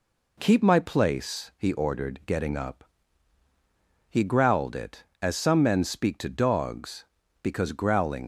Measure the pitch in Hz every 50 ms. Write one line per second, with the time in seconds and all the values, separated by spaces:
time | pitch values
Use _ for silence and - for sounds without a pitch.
0 | _ _ _ _ _ _ _ _ - - 220 233 214 196 180 170 170 - - 151
1 | 107 85 71 65 - - - - - - _ _ - 95 82 - 76 76 69 64
2 | 69 67 67 - - - 90 80 78 76 73 69 67 65 - _ - _ _ _
3 | _ _ _ _ _ _ _ _ _ _ _ _ _ _ _ _ _ _ _ _
4 | _ _ - 120 107 92 123 127 135 127 107 82 69 64 58 64 53 53 - -
5 | _ _ _ _ - 90 85 - - 160 160 160 147 120 101 92 90 - - -
6 | - 104 92 _ - 71 65 - 123 127 113 82 67 62 60 58 - - - -
7 | - _ _ _ _ _ _ _ - 92 - - 92 78 76 - 98 104 107 101
8 | 87 76 71 65 64